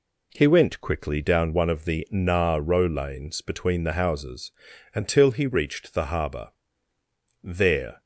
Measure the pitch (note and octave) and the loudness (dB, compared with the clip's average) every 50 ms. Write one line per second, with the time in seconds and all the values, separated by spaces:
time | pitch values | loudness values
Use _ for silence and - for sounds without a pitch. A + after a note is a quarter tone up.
0 | _ _ _ _ _ _ _ - D3 D3 D#3+ F3 C#3+ F2+ - - - - - - | _ _ _ _ _ _ _ 2 4 6 6 6 4 2 -2 -8 -4 -4 -4 -4
1 | - - D2+ D2+ D2 - F2 E2 E2 D#2+ D#2 F2 E2+ E2+ E2 D2+ D#2+ E2+ D#2+ D#2+ | -2 -4 -4 -2 0 2 2 2 2 2 0 0 2 2 0 -2 -2 -4 -4 -4
2 | - _ G#2+ G2 F#2 F2+ F2 F2 E2+ E2+ E2 D2+ D2+ D#2+ F2 F2+ F2+ E2+ D#2 C#2 | -4 _ -4 -2 0 2 2 2 2 2 0 -2 0 0 2 2 2 0 0 -4
3 | C#2 C#2+ C2+ C2+ C#2+ D2+ - - _ - - - - F#2 F2+ F2 E2 D#2+ D2+ F2+ | -6 -8 -10 -12 -12 -12 -12 -12 _ -10 -12 -4 -2 -2 -2 0 -2 -2 -2 0
4 | F2+ F2 D#2 C#2+ D2 C2 B1 - - - _ _ - - - - _ _ _ - | -2 -2 -2 -4 -8 -12 -14 -16 -18 -20 _ _ -20 -20 -20 -20 _ _ _ -8
5 | - - - C#3+ C#3 C3+ A2+ C3+ C#3+ C3 A#2 F2 D2+ C#2 - - - - _ F2+ | -6 0 4 4 4 4 4 -2 -4 0 0 -2 -2 -2 -8 -14 -14 -6 _ -6
6 | D#2 C#2+ F2 E2 D#2 C#2 B1 B1 G#1+ - _ _ _ _ _ _ _ _ _ _ | -4 -2 -2 -4 -4 -4 -6 -10 -12 -14 _ _ _ _ _ _ _ _ _ _
7 | _ _ _ _ _ _ _ _ - F#2 F2 F2 G2+ F#2 D#2 C2+ C2 A1 - _ | _ _ _ _ _ _ _ _ -14 -12 -2 2 4 4 4 2 -2 -8 -14 _
8 | _ | _